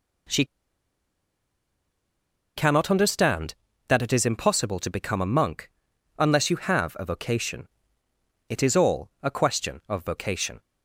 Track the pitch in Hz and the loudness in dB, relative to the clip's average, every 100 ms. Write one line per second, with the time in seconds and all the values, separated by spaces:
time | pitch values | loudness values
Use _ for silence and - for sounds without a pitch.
0 | _ _ - - 139 _ _ _ _ _ | _ _ -4 -2 -2 _ _ _ _ _
1 | _ _ _ _ _ _ _ _ _ _ | _ _ _ _ _ _ _ _ _ _
2 | _ _ _ _ _ - 151 147 - 190 | _ _ _ _ _ -2 2 2 2 2
3 | 202 - 165 85 78 - _ _ - 127 | 2 2 2 2 -6 -12 _ _ 0 0
4 | 120 127 120 110 214 - 104 92 - 95 | 2 2 2 2 0 0 -2 -4 -4 -6
5 | - 101 92 139 113 - - _ _ _ | -4 -2 0 0 0 -4 -16 _ _ _
6 | _ - 151 147 - 175 - 175 82 - | _ -2 2 2 2 -2 0 -2 -2 -6
7 | 90 85 - - - 60 - _ _ _ | -6 -6 -2 -2 -2 -8 -14 _ _ _
8 | _ _ _ _ _ 113 135 185 143 78 | _ _ _ _ _ 0 2 4 4 2
9 | - _ 139 - 147 - - 69 - 98 | -6 _ -6 0 0 0 -6 -10 -6 -6
10 | 85 82 - 92 - 60 _ _ | -4 -6 -4 -4 -6 -8 _ _